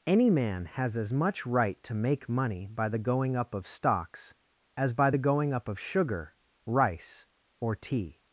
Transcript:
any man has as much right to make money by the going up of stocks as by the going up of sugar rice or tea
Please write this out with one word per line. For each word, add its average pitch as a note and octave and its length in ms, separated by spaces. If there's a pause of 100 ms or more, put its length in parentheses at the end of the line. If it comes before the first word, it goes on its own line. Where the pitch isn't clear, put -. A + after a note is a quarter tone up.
any A3 240
man G#2+ 340
has A#2+ 320
as A2 160
much E3 320
right A#2+ 380
to - 100
make A#2+ 340
money A#2 400
by A2 220
the A2 80
going B2+ 380
up A#2+ 180
of G2 140
stocks - 680 (420)
as C3 180
by C#3 180
the C#3 100
going C#3+ 340
up B2+ 140
of G2+ 100
sugar A2+ 600 (280)
rice A2+ 640 (320)
or A2+ 160
tea F#2+ 460 (120)